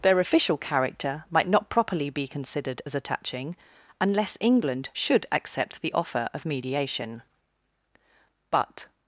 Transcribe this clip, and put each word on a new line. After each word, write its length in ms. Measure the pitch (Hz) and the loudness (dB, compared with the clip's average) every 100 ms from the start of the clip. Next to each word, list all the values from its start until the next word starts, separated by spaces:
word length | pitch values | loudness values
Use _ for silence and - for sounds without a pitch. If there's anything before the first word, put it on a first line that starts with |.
Their 180 | 190 185 | 4 4
official 380 | 180 - - 151 | 4 4 4 0
character 680 | - 143 131 - 143 151 - | 2 2 0 -2 -4 -4 0
might 180 | 165 - | 2 4
not 220 | 208 - | 2 4
properly 400 | 233 220 175 143 | 0 2 -2 -2
be 180 | 143 135 | -4 -6
considered 540 | 143 135 147 139 127 | -6 -4 -4 -4 -8
as 100 | - | -4
attaching 640 | 139 - 127 - 123 139 175 - _ _ _ | -6 -4 -6 -6 -8 -8 -10 -16 _ _ _
unless 360 | 190 202 208 - | 0 0 -2 0
England 500 | 233 247 156 127 135 | 4 4 2 -4 -8
should 340 | - - - - | -6 2 2 2
accept 480 | 151 - - - - | -4 -2 -4 -4 -4
the 120 | - | -2
offer 360 | - - 123 117 | -2 -2 -4 -4
of 120 | - | -6
mediation. 800 | 160 139 127 139 139 - 113 117 _ _ _ _ _ _ _ _ _ _ _ _ _ | -4 -4 -2 -2 -2 -6 -8 -12 _ _ _ _ _ _ _ _ _ _ _ _ _
But 400 | 151 - - - _ | 0 0 -8 -14 _